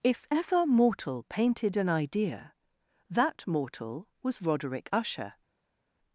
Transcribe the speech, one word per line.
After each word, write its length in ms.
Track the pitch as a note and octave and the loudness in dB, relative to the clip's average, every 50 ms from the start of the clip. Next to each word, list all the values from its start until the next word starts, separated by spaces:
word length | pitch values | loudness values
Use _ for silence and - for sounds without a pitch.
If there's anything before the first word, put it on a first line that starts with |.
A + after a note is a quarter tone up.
| - | 2
If 240 | B3+ A#3+ - - _ | 2 0 0 -2 _
ever 360 | D4 D#4 F4 - F#4 F4 F4 | -2 -2 0 2 2 2 4
mortal 580 | D4+ B3 A3+ A#3+ A#3+ - - - D3 C3 B2 - _ | 6 6 6 6 4 4 0 -6 -6 -6 -6 -8 _
painted 440 | - G#3 A#3 B3 A#3 - - G3+ F#3 G#3 | -2 0 2 2 2 2 -2 0 0 0
an 100 | F#3+ F3+ | 0 2
idea, 640 | E3 D#3+ D3+ C#3 - G#3 G#3+ F3 A#2+ F#2+ - D3+ _ _ _ _ _ _ _ _ _ _ _ _ | 2 0 0 -2 -2 -2 -2 -2 -4 -8 -12 -20 _ _ _ _ _ _ _ _ _ _ _ _
that 380 | E3+ F3+ F#3 - - - - | 0 0 0 0 -2 -6 -4
mortal 600 | G3 E3 D3+ C3+ A2+ - - A#2 A2+ A#2 D#3 G3+ _ _ _ | -2 0 0 0 -2 -6 -8 -8 -8 -8 -10 -12 _ _ _
was 200 | - B3+ B3 - | -6 -6 -6 -2
Roderick 480 | F#3 E3 D#3 C#3 D3 C3+ C3 B2+ - - | 0 0 0 0 -2 -4 -6 -6 -4 -2
Usher. 440 | - A3 A3+ - - - A2 G2+ - _ _ _ _ _ _ _ _ _ _ _ _ _ _ _ | -2 -2 -2 -2 -6 -6 -8 -10 -12 _ _ _ _ _ _ _ _ _ _ _ _ _ _ _